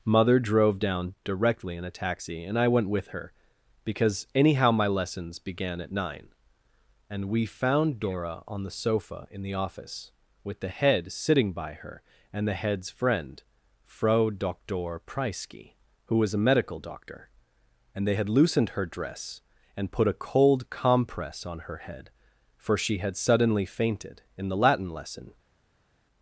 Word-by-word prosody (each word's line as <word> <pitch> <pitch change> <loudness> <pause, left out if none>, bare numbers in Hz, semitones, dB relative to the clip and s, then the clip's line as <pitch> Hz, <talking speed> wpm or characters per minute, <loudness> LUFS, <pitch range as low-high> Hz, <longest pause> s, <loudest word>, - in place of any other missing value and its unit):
Mother 110 +3 +6
drove 105 -3 +4
down 90 -3 -2
directly 100 -3 0
in 85 - -9
a 90 - -8
taxi 85 0 -6
and 100 +6 -4
I 120 +1 +4
went 120 -4 +3
with 100 -2 -2
her - - -10 0.5
because 105 -2 0
anyhow 135 -3 +6
my 110 -2 +3
lessons 90 -3 -4
began 90 -1 -6
at 85 - -11
nine 90 -8 -5 0.8
and 100 -1 -6
we 115 +3 0
found 135 +5 +1
Dora 85 -5 -5
on 100 -2 -7
the 95 - -8
sofa 110 0 -3
in 100 - -11
the 100 0 -6
office 95 -1 -7 0.3
with 100 +1 -8
the 95 - -5
head 95 -3 +2
sitting 135 -11 +3
by 80 -3 -8
her - - -15 0.3
and 105 +1 -2
the 105 - 0
head's 100 -2 -3
friend, 105 - -2 0.4
Frau 110 0 +2
Doktor 90 -3 -5
Preisky, 135 -8 -7 0.3
who 115 - +1
was 110 -1 +2
a - - +1
medical 125 +2 +3
doctor, - - -14 0.7
and 100 +1 -3
they 100 -1 +2
had 105 0 -1
loosened 130 - +4
her 95 -2 -3
dress - - -9 0.4
and 100 -1 -5
put 110 -3 +3
a - - +2
cold 135 +2 +4
compress 125 -2 0
on 85 -2 -9
her - - -10
head - - -14 0.5
for - - +2
she 110 -2 0
had 95 0 -4
suddenly 115 -4 +3
fainted 115 -1 -4 0.2
in 95 0 -5
the 95 - -3
Latin 95 -3 +4
lesson. 75 -4 -11
100 Hz, 160 wpm, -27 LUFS, 95-115 Hz, 0.8 s, Mother